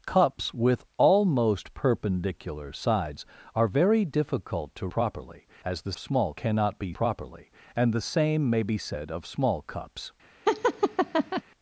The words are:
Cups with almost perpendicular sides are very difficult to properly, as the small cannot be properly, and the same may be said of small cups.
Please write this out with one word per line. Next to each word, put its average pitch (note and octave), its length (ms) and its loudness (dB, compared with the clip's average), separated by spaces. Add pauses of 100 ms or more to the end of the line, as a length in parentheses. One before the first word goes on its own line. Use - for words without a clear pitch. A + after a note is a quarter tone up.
Cups - 480 2
with A#2+ 320 2 (120)
almost C#3+ 760 4
perpendicular F#2 1000 -2
sides F2 520 -2 (300)
are A#2 120 4
very F#3+ 360 4
difficult A#2+ 720 -2
to F#2+ 120 -4
properly, - 600 -6 (180)
as F#2 160 -4
the G2 160 -6
small B2 380 -2
cannot G#2+ 440 0
be F#2 160 -6
properly, - 600 -6 (240)
and A#2+ 180 4
the A2+ 80 0
same D#3 480 0
may A2+ 140 2
be G#2+ 140 0
said D#2 340 -8
of E2+ 140 -6
small A2+ 380 -2
cups. - 500 -12 (1500)